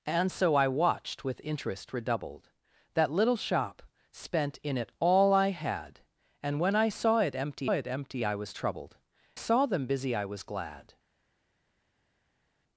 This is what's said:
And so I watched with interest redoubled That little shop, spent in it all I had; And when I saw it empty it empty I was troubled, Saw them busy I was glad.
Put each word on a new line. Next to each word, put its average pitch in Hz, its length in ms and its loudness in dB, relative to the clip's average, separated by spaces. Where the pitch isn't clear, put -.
And 175 260 2
so 165 240 2
I 139 120 4
watched 135 560 0
with 131 200 -4
interest 143 500 -6
redoubled 113 560 -4
That 156 160 2
little 220 240 2
shop, 135 480 -2
spent - 520 -2
in 143 120 -2
it 123 240 -4
all 190 320 6
I 196 200 4
had; 101 480 -6
And 143 180 -2
when 185 160 0
I 220 140 2
saw 226 300 2
it 170 160 0
empty 143 360 -2
it 156 160 0
empty 131 380 -4
I 104 120 0
was 101 180 -6
troubled, 85 460 -6
Saw 247 320 2
them 165 220 -2
busy 131 280 0
I 104 80 -2
was 101 200 -6
glad. 82 500 -8